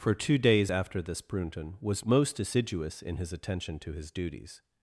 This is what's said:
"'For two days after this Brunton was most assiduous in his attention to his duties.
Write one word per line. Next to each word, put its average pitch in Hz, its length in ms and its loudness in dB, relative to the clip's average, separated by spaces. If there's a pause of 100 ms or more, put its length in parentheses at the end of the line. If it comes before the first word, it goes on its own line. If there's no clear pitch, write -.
"'For 107 140 2
two 143 240 2
days 107 320 6
after 95 340 0
this 82 180 -6
Brunton 85 600 -4
was 101 240 -2
most 139 340 4
assiduous 98 640 -2
in 85 140 -4
his 87 160 -6
attention 85 480 -6
to 80 100 -10
his 78 220 -10
duties. 82 480 -8 (220)